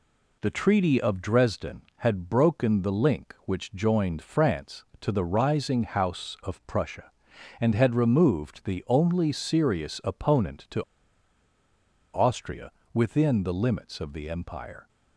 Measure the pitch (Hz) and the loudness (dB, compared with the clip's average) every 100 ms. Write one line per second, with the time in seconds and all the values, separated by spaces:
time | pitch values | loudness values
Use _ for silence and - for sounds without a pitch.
0 | _ _ _ _ 143 - - 208 180 131 | _ _ _ _ -4 0 2 4 4 2
1 | 117 98 95 120 123 - 73 65 _ _ | 0 -2 0 2 2 0 -10 -12 _ _
2 | 120 98 87 113 160 - 117 104 98 98 | -2 -2 -2 2 2 2 2 2 2 0
3 | 123 87 - - - 95 - 92 110 110 | 0 0 -6 -14 -6 -4 -6 -2 2 2
4 | 95 78 - - 151 76 69 - _ - | 0 -4 -4 0 2 0 -8 -20 _ -8
5 | - 101 87 101 135 151 135 127 110 104 | -4 -2 0 0 0 0 0 -2 0 0
6 | 92 87 - - - - - 104 85 - | -2 -4 -14 -10 -10 -10 -4 -4 -4 -8
7 | - _ _ - - - 117 107 131 117 | -20 _ _ -20 -20 -2 0 4 2 4
8 | 117 131 170 82 76 - - 92 - 127 | 4 6 4 2 -6 -10 -6 -6 0 2
9 | 170 180 160 135 - 160 147 90 76 - | 2 2 0 -2 -2 0 2 0 -4 -6
10 | 95 - - 147 85 67 - - - _ | -8 -4 2 2 2 -6 -8 -8 -8 _
11 | _ _ _ _ _ _ _ _ _ _ | _ _ _ _ _ _ _ _ _ _
12 | _ 90 120 - - - - _ _ 113 | _ 0 0 0 -10 -12 -14 _ _ -2
13 | 113 147 156 117 92 90 123 107 - - | 0 2 2 2 0 0 0 -2 -6 -10
14 | 76 73 73 85 82 71 58 - - _ | -10 -8 -8 -8 -8 -12 -12 -16 -20 _
15 | _ | _